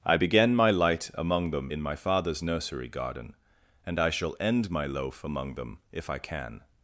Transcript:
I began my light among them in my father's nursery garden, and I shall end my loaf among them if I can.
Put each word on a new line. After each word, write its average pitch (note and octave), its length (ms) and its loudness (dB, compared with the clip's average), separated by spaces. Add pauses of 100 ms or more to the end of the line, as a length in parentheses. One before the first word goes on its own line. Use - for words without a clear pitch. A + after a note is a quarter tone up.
I E2 140 4
began G#2+ 400 6
my A2+ 160 6
light E2+ 440 2
among F2 360 0
them C#2 220 -4
in D2 120 -4
my D2 140 -4
father's E2+ 480 -2
nursery D2+ 460 -4
garden, B1 460 -8 (520)
and E2+ 120 -2
I E2 100 4
shall E2 320 -2
end A2+ 280 2
my D2+ 180 -2
loaf C2+ 360 -6
among C2+ 320 -6
them A#1+ 240 -10 (140)
if - 160 -8
I C#2 100 -6
can. A#1+ 420 -10 (240)